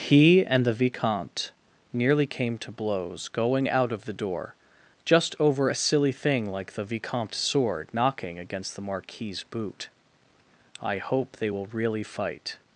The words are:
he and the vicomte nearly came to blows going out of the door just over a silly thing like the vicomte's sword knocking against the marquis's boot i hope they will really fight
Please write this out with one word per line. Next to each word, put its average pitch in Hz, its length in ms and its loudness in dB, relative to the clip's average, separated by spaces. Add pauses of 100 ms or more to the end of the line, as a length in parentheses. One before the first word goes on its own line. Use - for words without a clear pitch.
he 165 380 8
and 127 200 2
the 120 80 4
vicomte 110 760 -2 (420)
nearly 139 320 4
came 120 320 -4
to - 140 -12
blows 98 600 -4
going 127 380 2
out 127 220 2
of 107 140 -6
the 107 80 -6
door 95 420 -6 (500)
just 165 340 2
over 139 300 2
a 123 80 0
silly 143 360 2
thing 127 380 0
like 95 240 -8
the 110 100 -4
vicomte's 113 540 -6
sword 101 540 -2
knocking 113 480 -2
against 92 360 -8
the 98 60 -10
marquis's 98 720 -8
boot 110 380 -8 (920)
i 101 160 -2
hope 131 400 -2
they 110 120 -2
will 101 260 -4
really 113 300 0
fight - 540 -6 (180)